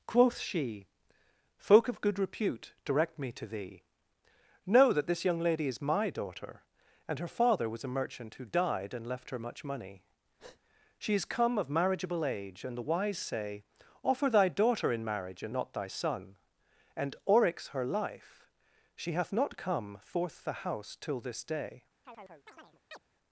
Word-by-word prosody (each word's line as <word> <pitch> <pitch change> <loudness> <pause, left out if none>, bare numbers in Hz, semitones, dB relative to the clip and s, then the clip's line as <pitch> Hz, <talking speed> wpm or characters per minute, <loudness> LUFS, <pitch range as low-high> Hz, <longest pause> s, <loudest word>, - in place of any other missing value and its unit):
Quoth 245 +1 +6
she, 115 - -3 0.7
"Folk 215 +4 +8
of 245 - -4
good 205 -1 +1
repute 195 - -2
direct 160 +3 +1
me 135 -4 -4
to - - -8
thee. 105 -3 -9 0.8
Know 250 +7 +9
that 150 - 0
this 175 0 0
young 175 -3 +2
lady 165 -3 +1
is 130 - -4
my 190 +9 +2
daughter - - -8 0.4
and - - -3
her 175 - -4
father 225 - +3
was 115 +4 -7
a 135 - -4
merchant 125 -3 -5
who 130 - -10
died 120 - 0
and 120 -2 -6
left 125 +3 -7
her 125 - -4
much 120 +6 -9
money. 100 -9 -7 1.0
She 210 - 0
is 195 - +1
come 235 0 +2
of 195 -8 0
marriageable 175 +1 +1
age 100 -7 -5
and 125 -1 -6
the 120 - -4
wise 180 - 0
say, 105 -1 -5 0.4
'Offer 265 +1 +3
thy 205 -6 +6
daughter 215 - +3
in 115 -1 -2
marriage 95 -4 -5
and - - -6
not - - -3
thy - - -4
son'; 95 +1 -4 0.6
and 140 0 -3
oryx 200 -4 +5
her 130 -2 -3
life 205 +11 -5 0.5
she 170 - -4
hath 175 +3 -1
not 255 +8 0
come 105 - -3
forth 175 - -5
the - - -5
house 105 +1 -5
till 140 -5 -4
this 125 -2 -7
day. 155 -5 -6
155 Hz, 165 wpm, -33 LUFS, 120-195 Hz, 1.0 s, Know